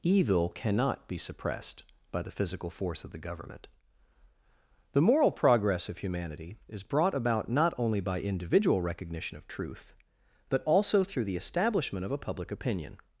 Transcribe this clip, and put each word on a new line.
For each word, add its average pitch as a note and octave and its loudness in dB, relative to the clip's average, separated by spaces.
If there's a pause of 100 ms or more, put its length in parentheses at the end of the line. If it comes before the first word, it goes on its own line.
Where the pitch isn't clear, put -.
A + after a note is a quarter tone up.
EVIL A#2 4
CANNOT A#2 -2
BE F2 -6
SUPPRESSED - -8 (280)
BY F2+ -2
THE F#2 -8
PHYSICAL F2+ -4
FORCE F2 -6
OF D#2+ -12
THE - -12
GOVERNMENT - -10 (1300)
THE C#3+ 6
MORAL A#3+ 6
PROGRESS G#2 4
OF F2 -8
HUMANITY F2 -6 (100)
IS G#2 -10
BROUGHT D#3+ 0
ABOUT A#2+ 0
NOT D3 2
ONLY A2+ 2
BY F#2 -2
INDIVIDUAL G2 2
RECOGNITION E2 -6
OF - -18
TRUTH, - -10 (560)
BUT C3+ 0
ALSO G3 4
THROUGH C3 -2
THE G2 -2
ESTABLISHMENT E3+ -2
OF G#2 -4
A C#3+ -2
PUBLIC F2+ -6
OPINION. F#2+ -4 (220)